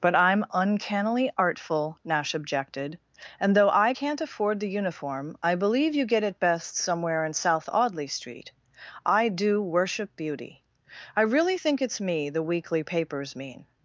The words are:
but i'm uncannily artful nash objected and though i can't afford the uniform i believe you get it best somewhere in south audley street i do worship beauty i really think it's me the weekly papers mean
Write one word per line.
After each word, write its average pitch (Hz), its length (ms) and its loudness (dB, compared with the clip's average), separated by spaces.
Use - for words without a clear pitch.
but 180 140 4
i'm 185 360 6
uncannily 208 840 0
artful 160 640 0
nash 156 300 -2
objected 143 640 -4
and 196 160 4
though 202 140 8
i 220 240 4
can't 277 320 -4
afford 208 380 -2
the 202 100 -4
uniform 160 720 -6
i 175 120 2
believe 247 400 2
you 277 100 2
get 220 180 0
it 202 160 -4
best 170 380 0
somewhere 170 480 0
in 156 80 -4
south 160 400 0
audley 185 340 0
street - 440 -12
i 220 220 4
do 202 340 2
worship 185 520 -2
beauty 151 460 -8
i 214 80 4
really 320 340 2
think 294 260 0
it's 240 200 -4
me 165 260 -2
the 156 140 -2
weekly 165 420 -2
papers 147 540 -4
mean 135 300 -14